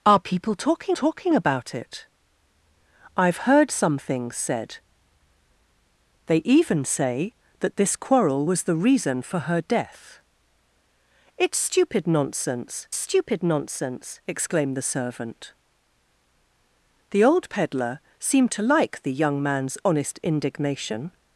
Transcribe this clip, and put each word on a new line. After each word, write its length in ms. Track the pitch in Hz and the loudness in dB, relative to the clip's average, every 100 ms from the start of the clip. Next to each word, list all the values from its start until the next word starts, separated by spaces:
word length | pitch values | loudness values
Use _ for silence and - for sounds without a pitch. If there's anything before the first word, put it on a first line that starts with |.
"Are 160 | 208 202 | 6 4
people 360 | - 185 - | 4 -4 -2
talking 420 | 202 269 330 - | -2 0 0 -2
talking 440 | 359 294 - 359 | 0 0 -2 0
about 400 | 285 160 131 - | 2 2 -2 -4
it?" 320 | 127 - - - _ _ _ _ _ _ _ _ _ - - | -12 -12 -18 -20 _ _ _ _ _ _ _ _ _ -8 0
"I've 320 | 180 - - | 2 2 4
heard 240 | 285 302 | 6 6
some 260 | - 185 139 | 2 0 0
things 380 | - 131 120 - | -2 -4 -4 -6
said. 420 | - 123 110 - _ _ _ _ _ _ _ _ _ _ _ _ _ _ - | -4 -4 -6 -14 _ _ _ _ _ _ _ _ _ _ _ _ _ _ 0
They 100 | 165 | 0
even 400 | 220 285 339 160 | 4 4 4 0
say 500 | 131 - 135 123 196 _ _ _ | 0 -2 -2 -2 -6 _ _ _
that 180 | 180 - | -6 0
this 200 | 196 - | -2 -2
quarrel 500 | - 262 175 135 | 2 4 4 2
was 200 | 151 185 | 0 -2
the 120 | - | 0
reason 460 | 160 214 262 147 127 | 2 4 2 2 -4
for 180 | - 180 139 | -4 -6 -2
her 140 | 170 | -4
death." 580 | - 226 123 - - - _ _ _ _ _ _ _ _ _ _ _ - | 0 -2 -2 -12 -20 -20 _ _ _ _ _ _ _ _ _ _ _ -4
"It's 200 | 359 - | -2 -2
stupid 480 | - - 359 202 | 0 0 2 0
nonsense 840 | 170 160 135 - - 123 - - - | 2 2 0 -4 -4 -6 -8 -14 -10
stupid 460 | - - 381 - 196 | -10 -2 -2 0 -2
nonsense!" 800 | 175 151 - - 135 123 - - - | 0 0 -2 -6 -6 -6 -14 -14 -12
exclaimed 480 | - - 170 139 131 | -8 -4 -2 -2 -4
the 120 | - | -6
servant. 680 | 143 123 120 117 - - _ _ _ _ _ _ _ _ _ _ _ _ _ _ _ _ | -6 -6 -8 -12 -12 -20 _ _ _ _ _ _ _ _ _ _ _ _ _ _ _ _
The 140 | 196 | 4
old 240 | 233 349 - | 6 4 0
peddler 500 | - 165 135 120 135 _ _ | -4 -2 -2 -4 -6 _ _
seemed 320 | - 269 254 | 0 2 2
to 100 | - | 0
like 400 | 220 302 - - | 2 2 2 -4
the 100 | 143 | -6
young 300 | 131 151 143 | 0 0 2
man's 340 | 143 139 135 - | 0 0 -2 -2
honest 340 | 202 151 139 - | 0 0 -2 -6
indignation. 960 | 175 151 139 - 147 139 - 107 156 _ _ | -2 0 -2 -2 -4 -4 -8 -8 -10 _ _